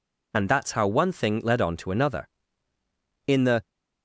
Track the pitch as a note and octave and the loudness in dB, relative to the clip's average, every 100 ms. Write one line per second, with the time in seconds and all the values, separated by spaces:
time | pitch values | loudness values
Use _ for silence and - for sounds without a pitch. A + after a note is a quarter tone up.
0 | _ _ _ A2 G2 C#3 - B2 G2+ A2+ | _ _ _ -2 0 0 0 -2 0 2
1 | F#3 - A2 G#2+ A#2 A#2+ F2+ E2 F#2 G2 | 0 0 -2 0 0 0 0 -2 -4 -2
2 | C#3+ F2+ - _ _ _ _ _ _ _ | -2 -4 -12 _ _ _ _ _ _ _
3 | _ _ - C3+ B2+ A#2 - _ _ _ | _ _ 0 2 4 0 -2 _ _ _